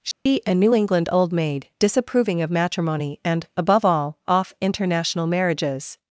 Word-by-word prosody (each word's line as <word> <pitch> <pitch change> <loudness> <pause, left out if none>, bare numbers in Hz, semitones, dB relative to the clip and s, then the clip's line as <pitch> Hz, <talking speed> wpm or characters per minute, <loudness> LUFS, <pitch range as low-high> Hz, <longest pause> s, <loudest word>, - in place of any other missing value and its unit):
She, 270 0 -1
a 185 - +2
New 210 +6 +5
England 190 -6 +2
old 180 -1 +2
maid, 150 -5 -2
disapproving 215 -4 +1
of 160 - -2
matrimony 165 -4 -2
and, 165 -1 -2
above 195 +5 +3
all, 150 -4 +1
off 185 +1 +1
international 180 -3 -1
marriages! 165 -6 -2
175 Hz, 145 wpm, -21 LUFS, 165-195 Hz, -, New